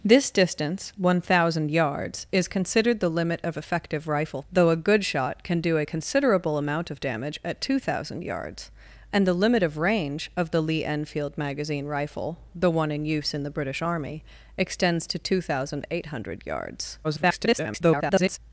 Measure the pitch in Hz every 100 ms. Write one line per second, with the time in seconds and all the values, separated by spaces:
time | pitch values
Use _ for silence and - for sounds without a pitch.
0 | 202 254 - - 180 - 151 190 - -
1 | 180 180 - 180 170 160 151 160 151 143
2 | - - - 190 175 196 180 226 226 233
3 | 175 165 170 170 170 151 - 170 - 151
4 | 160 147 156 131 - 180 170 165 160 214
5 | 190 151 131 - - 170 165 160 147 165
6 | - 277 277 190 170 151 147 151 170 143
7 | 139 110 143 151 170 - - 269 - 139
8 | - - - 87 - - - - - -
9 | - 202 185 175 220 240 170 147 175 220
10 | 143 147 - - 165 165 156 160 - 151
11 | 151 151 143 147 143 143 151 143 143 147
12 | 147 - 113 170 - 175 175 165 156 147
13 | 151 156 - 151 143 151 135 135 170 170
14 | 151 156 - - - - 185 - 180 170
15 | - 170 - 190 165 139 139 143 - 170
16 | 147 147 - 87 - 71 50 - - -
17 | 156 147 180 - - 233 113 - 170 147
18 | 151 139 185 - -